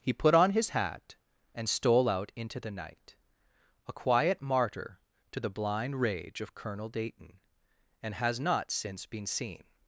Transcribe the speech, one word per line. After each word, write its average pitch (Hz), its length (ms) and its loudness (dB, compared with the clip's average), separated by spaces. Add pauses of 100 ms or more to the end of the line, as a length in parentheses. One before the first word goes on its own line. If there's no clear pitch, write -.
He 127 100 0
put 151 200 4
on 180 200 6
his 220 160 0
hat - 460 -4 (380)
and 113 160 -4
stole 123 400 6
out 98 260 -2
into 117 240 -6
the 110 120 -6
night, 82 440 -12 (720)
a - 80 -8
quiet 135 500 2
martyr 127 600 -2 (320)
to 120 80 -6
the 113 100 -2
blind 107 500 -2
rage 92 380 -2
of 107 160 -8
Colonel 107 340 -8
Dayton, - 520 -8 (600)
and 107 140 -6
has 117 240 0
not 143 320 0
since - 360 -6
been 107 200 -8
seen. - 380 -6 (220)